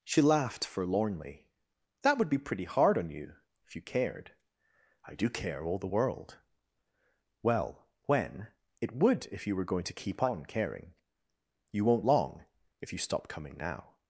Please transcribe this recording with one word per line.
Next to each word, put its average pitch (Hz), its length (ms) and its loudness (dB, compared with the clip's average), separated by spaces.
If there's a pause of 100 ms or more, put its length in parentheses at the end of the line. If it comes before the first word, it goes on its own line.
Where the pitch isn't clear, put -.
She - 180 4
laughed 147 440 4
forlornly. 92 840 -2 (500)
"That 277 160 4
would 214 120 2
be 143 80 2
pretty 95 280 -4
hard 160 320 4
on 85 120 -2
you, 73 260 -10 (300)
if - 100 -18
you 85 60 -8
cared." - 520 -4 (720)
"I 76 100 -14
do 95 140 2
care 78 340 -4
all 87 160 -2
the 92 80 -4
world!" 101 520 -2 (1040)
"Well, 110 460 0 (160)
when, 104 440 0 (340)
it 117 100 -2
would 196 360 2
if - 180 -10
you 101 100 0
were 92 80 -2
going 90 200 -2
to - 100 -8
keep - 280 -4
on 113 240 0
caring. 87 480 -4 (800)
You 104 120 0
won't 117 240 4
long, 107 420 2 (360)
if - 100 -10
you 92 60 -6
stop - 300 -4
coming 73 300 -10
now." - 380 -8 (140)